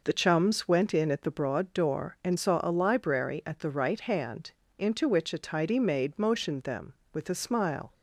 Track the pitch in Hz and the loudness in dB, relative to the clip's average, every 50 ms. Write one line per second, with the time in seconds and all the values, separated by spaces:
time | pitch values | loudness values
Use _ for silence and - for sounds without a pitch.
0 | _ - 165 - - 185 175 165 175 208 214 - - - 175 170 202 208 - 160 | _ -2 -2 2 4 4 4 6 4 4 2 0 2 2 4 4 4 2 2 2
1 | 160 156 139 - - 156 - - 151 135 135 156 190 180 _ 185 170 147 135 - | 2 2 0 0 -2 -4 -2 -2 -2 0 0 0 -2 -2 _ 0 0 2 0 -2
2 | - - - _ - 180 180 170 - 202 175 160 - 175 170 175 180 196 233 262 | -4 -8 -10 _ -2 -2 -2 0 2 2 2 2 2 0 2 2 4 4 2 2
3 | - 160 139 127 131 131 139 156 - - 156 _ - 156 139 143 131 139 208 - | 0 0 0 0 0 -2 -6 -6 -8 -10 -10 _ -6 -4 -2 0 0 0 -2 -2
4 | - 247 220 165 127 117 110 - 165 - _ _ _ _ _ - 190 208 220 - | -2 -2 -2 -2 -2 -4 -8 -12 -14 -16 _ _ _ _ _ -4 -2 -2 0 0
5 | 320 285 208 160 160 - - 160 - - - 156 156 170 226 262 247 190 147 135 | 0 2 2 2 2 0 -8 -6 -6 -4 -2 -2 0 0 0 2 2 2 2 0
6 | 127 147 - - 208 220 233 220 - - 147 135 - 139 123 92 - - - _ | -2 -2 -2 -2 0 0 0 0 -2 -4 -4 -4 -4 -6 -6 -6 -8 -12 -18 _
7 | _ _ - 156 151 - 180 - - - 233 233 202 165 139 - - - _ _ | _ _ -10 -8 -4 -4 -6 -6 -2 -2 0 0 0 0 -2 -4 -8 -12 _ _